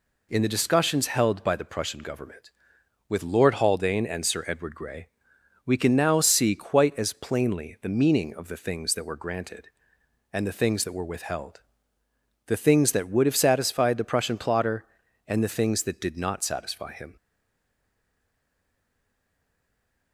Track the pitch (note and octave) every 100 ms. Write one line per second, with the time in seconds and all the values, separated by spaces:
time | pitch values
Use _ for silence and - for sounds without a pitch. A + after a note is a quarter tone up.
0 | _ _ _ A2 A2 G#2+ - E3+ D#3+ D3
1 | - C3 A#2 G2 - E2+ D#2 - D#2 D2
2 | D#2 D2 C2 - - _ _ _ _ _
3 | _ G2+ E2+ G#2+ C3+ A2+ A2 F#2+ F#2 G2+
4 | A2+ E2+ D#2+ E2+ D#2+ E2 E2 D2 D2 D2
5 | E2 _ _ _ _ _ - B2+ C3 C3
6 | D#3 D#3+ D#3+ - A2+ G2 - C#3 C#3+ B2+
7 | G#2+ - - B2+ B2 F2+ D#2 - F#2+ G#2+
8 | D3 C#3+ D#2 - F2 E2+ - E2+ D#2+ -
9 | E2 D2+ E2+ F2+ F2+ - - _ _ _
10 | _ _ _ G2 G2+ - A#2 G#2 F#2 F2+
11 | E2+ E2 - F2 C#2 - _ _ _ _
12 | _ _ _ _ - A2 D3+ D3+ C#3 G#2
13 | F2+ G#2+ C#3 - C#3 C3 B2+ - B2 A#2
14 | A2 B2 - A2+ - A2+ A2+ A2 _ _
15 | _ _ - G#2+ G#2+ - A2 G#2+ - -
16 | F2+ E2 F2+ G2 - C#2 - - - -
17 | D2 - _ _ _ _ _ _ _ _
18 | _ _ _ _ _ _ _ _ _ _
19 | _ _ _ _ _ _ _ _ _ _
20 | _